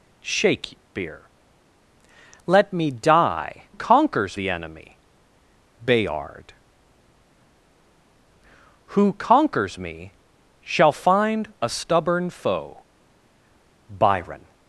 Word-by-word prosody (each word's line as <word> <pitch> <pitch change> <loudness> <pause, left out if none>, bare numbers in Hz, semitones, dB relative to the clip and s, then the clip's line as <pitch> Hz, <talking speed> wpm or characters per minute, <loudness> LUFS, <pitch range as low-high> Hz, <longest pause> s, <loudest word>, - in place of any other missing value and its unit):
SHAKESPEARE. - - -3 1.2
Let 195 +2 +4
me 160 -4 -2
die 155 +7 +1
conquers 245 - +2
the 95 -1 -5
enemy. 80 -3 -9 0.8
BAYARD. 115 -5 -2 2.3
Who 200 -1 +2
conquers 230 - +2
me, 90 +1 -13 0.5
shall - - +4
find 215 +3 0
a 115 - -1
stubborn 175 +6 -1
foe. - - -6 1.0
BYRON. 95 -2 -1
165 Hz, 70 wpm, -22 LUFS, -, 2.3 s, Let